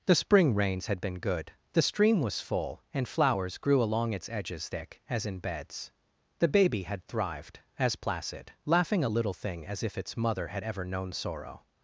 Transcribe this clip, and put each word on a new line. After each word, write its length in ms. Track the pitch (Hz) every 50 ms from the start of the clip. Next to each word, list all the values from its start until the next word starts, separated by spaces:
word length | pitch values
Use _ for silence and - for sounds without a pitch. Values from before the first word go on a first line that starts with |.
| _
The 100 | - 175
spring 400 | - - _ 214 196 175 139 107
rains 320 | 101 101 98 95 92 -
had 160 | - 101 90
been 180 | - 95 90 90
good; 320 | - 107 90 82 80 - - _ _ _ _
the 80 | 170
stream 400 | - - - - 208 220 226 180
was 200 | 135 101 - -
full, 400 | - - 107 92 80 69 69 - _ _ -
and 140 | 139 127
flowers 500 | - - - 151 135 117 98 92 92 -
grew 240 | - - 143 143 131
along 320 | 117 107 110 110 117 117 107
its 160 | 92 - -
edges 400 | 117 107 92 - 90 80 -
thick 340 | - - 82 80 - - _ _ -
as 160 | 123 113 101
in 140 | 107 95 90
beds. 520 | 90 95 82 76 71 _ - - - - _ _ _ _ _ _ _ _ _ _
The 100 | 170 156
baby 340 | 147 202 196 165 120 101 90
had 240 | - 104 95 _
thrived; 520 | - - 113 98 87 80 73 76 - - - _ _ _ -
as 160 | 131 120 -
placid, 580 | - - - 92 85 - - - 69 65 - - _ _
laughing 380 | 143 160 175 175 - 214 185 143
a 60 | 117
little 240 | 107 117 110 107 92
thing 320 | - - 101 87 82 78
as 180 | 90 104 - -
if 140 | 104 -
its 200 | 101 92 - -
mother 320 | 113 113 117 107 95 87 82
had 160 | 95 101
ever 220 | 95 110 104 98 90
known 280 | 90 92 92 95 92
sorrow. 520 | 90 - - 101 82 76 67 62 - - _ _ _ _